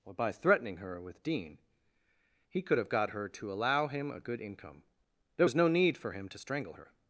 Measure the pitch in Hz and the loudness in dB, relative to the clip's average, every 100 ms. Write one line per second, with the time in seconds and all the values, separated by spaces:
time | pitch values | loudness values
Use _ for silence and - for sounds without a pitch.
0 | - 95 113 - 170 196 117 85 92 90 | -12 -2 -2 2 4 4 2 -8 -8 -8
1 | 90 - 151 147 80 69 _ _ _ _ | -10 -8 -4 -4 -4 -16 _ _ _ _
2 | _ _ _ _ _ 185 185 139 98 117 | _ _ _ _ _ -4 2 2 2 2
3 | 104 107 101 - 107 98 120 143 151 143 | 2 -2 -8 -6 -6 -2 2 2 2 -2
4 | 143 131 - 120 107 98 82 71 _ _ | -4 -6 -6 -6 -6 -10 -14 -18 _ _
5 | _ _ _ - 170 139 170 170 180 135 | _ _ _ 4 4 6 4 6 4 2
6 | 113 95 98 - - 143 95 76 - _ | -8 -8 -10 -12 -6 -6 -6 -12 -18 _